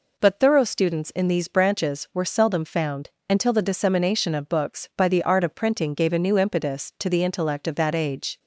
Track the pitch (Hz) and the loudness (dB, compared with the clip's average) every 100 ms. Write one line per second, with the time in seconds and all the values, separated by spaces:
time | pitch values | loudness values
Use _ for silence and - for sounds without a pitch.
0 | _ _ 202 - 269 294 240 - 185 160 | _ _ 2 4 4 6 2 0 0 0
1 | 156 - 180 175 170 190 190 208 151 139 | -4 -2 0 0 0 2 2 0 -2 -4
2 | - 180 180 - 220 185 160 175 156 139 | -6 -4 -2 2 2 2 -2 -2 -2 -6
3 | 143 _ - 196 247 220 185 185 190 185 | -12 _ -2 0 2 0 0 0 0 2
4 | 180 214 175 151 147 165 143 - - - | 0 0 -2 -4 -2 -2 -2 -8 -14 -2
5 | 185 180 - 185 170 - 226 220 151 147 | 2 2 2 0 0 -2 -4 -2 -4 0
6 | 165 170 185 202 196 170 143 139 - _ | 0 0 2 2 0 -2 -4 -6 -12 _
7 | 185 170 180 185 156 147 165 147 156 165 | -2 0 -2 -2 -4 -2 -4 -2 -2 0
8 | 151 135 - - | -4 -4 -10 -12